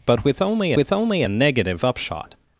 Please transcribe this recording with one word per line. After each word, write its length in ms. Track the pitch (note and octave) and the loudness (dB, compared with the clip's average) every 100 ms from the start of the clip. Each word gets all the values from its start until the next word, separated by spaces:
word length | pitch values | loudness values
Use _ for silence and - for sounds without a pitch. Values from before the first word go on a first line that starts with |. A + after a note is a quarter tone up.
But 180 | - A#2+ | 2 2
with 180 | C#3+ C3+ | 2 0
only 320 | F#3+ A3 F#3 | -2 0 0
with 180 | C3 C#3+ | 0 0
only 320 | G3+ A#3 F#3+ | 0 0 0
a 60 | A#2 | 0
negative 560 | G#2 C#3+ B2 F#2 F2 | 2 2 2 -2 0
upshot. 500 | B2+ - - D#2+ - - _ | -2 -2 -6 -8 -10 -20 _